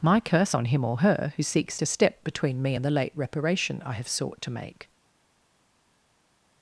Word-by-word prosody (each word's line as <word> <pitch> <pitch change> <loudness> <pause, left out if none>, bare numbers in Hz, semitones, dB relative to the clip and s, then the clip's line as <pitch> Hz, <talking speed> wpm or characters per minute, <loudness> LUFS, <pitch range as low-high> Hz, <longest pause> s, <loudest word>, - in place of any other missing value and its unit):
"My 190 +8 +6
curse 180 -1 +2
on 120 - +1
him 135 0 +1
or 120 +4 -2
her 190 -7 +3
who 155 - -1
seeks 155 +1 -1
to 155 - -1
step - - +2
between 150 -4 -3
me 135 0 0
and 125 0 -3
the 145 - +1
late 140 -3 0
reparation 155 +5 -1
I 125 - -5
have 120 +1 -8
sought - - -3
to - - -6
make. - - -11
150 Hz, 190 wpm, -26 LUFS, 130-160 Hz, -, My